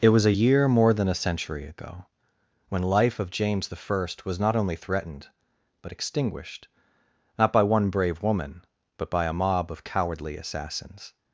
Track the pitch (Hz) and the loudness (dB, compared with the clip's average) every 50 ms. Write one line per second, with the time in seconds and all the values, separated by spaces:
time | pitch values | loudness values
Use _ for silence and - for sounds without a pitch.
0 | 117 110 110 113 104 107 101 98 113 127 135 139 139 139 123 117 113 113 110 104 | 6 6 6 6 6 4 4 4 4 4 4 4 4 4 4 6 6 4 4 4
1 | 101 95 90 - - 92 87 85 - - 78 73 71 76 78 - - - 87 90 | 2 0 0 0 -2 -4 -2 -4 -4 -6 -8 -8 -8 -12 -14 -14 -14 -14 -14 -16
2 | - _ _ _ _ _ _ _ _ _ _ _ _ _ 98 92 90 92 95 104 | -16 _ _ _ _ _ _ _ _ _ _ _ _ _ -2 -2 0 2 4 4
3 | 117 123 - - 101 90 - - 107 104 104 98 - - 107 - - - 104 95 | 4 2 0 -2 -6 -6 -2 -2 0 0 0 -2 -4 -6 -12 -14 -6 -4 -2 -2
4 | 90 87 - - - 95 90 90 104 110 113 113 104 92 85 - - - 92 95 | -2 -4 -8 -10 -6 -6 -4 0 0 0 2 2 0 0 -2 -4 -4 -4 -4 -4
5 | - 85 73 69 69 - _ _ _ _ _ _ _ _ _ _ - - - - | -4 -6 -14 -14 -16 -20 _ _ _ _ _ _ _ _ _ _ -14 -14 -10 -10
6 | - - - 151 139 107 78 71 80 - - - - _ _ _ _ _ _ _ | -10 -6 -4 -2 -2 -2 -4 -6 -12 -14 -18 -18 -20 _ _ _ _ _ _ _
7 | _ _ _ _ _ _ _ - 110 107 - 113 101 101 110 110 104 98 90 98 | _ _ _ _ _ _ _ 0 0 4 4 4 4 4 4 2 2 2 0 0
8 | 92 87 82 - - 107 107 92 73 71 76 87 _ _ _ _ _ _ _ - | 0 0 -2 -2 -2 0 0 0 -4 -6 -12 -16 _ _ _ _ _ _ _ -8
9 | 78 - 87 87 85 80 80 87 92 98 95 90 87 82 82 - _ - - 98 | -6 -2 0 0 0 0 0 0 0 0 0 0 -2 -4 -10 -12 _ -4 -2 -2
10 | 90 87 85 78 76 78 76 78 80 - - 76 76 76 - - - - - 101 | -2 -2 -4 -6 -8 -10 -10 -10 -12 -10 -8 -8 -8 -8 -10 -12 -12 -12 -18 -18
11 | - - _ _ _ _ | -20 -20 _ _ _ _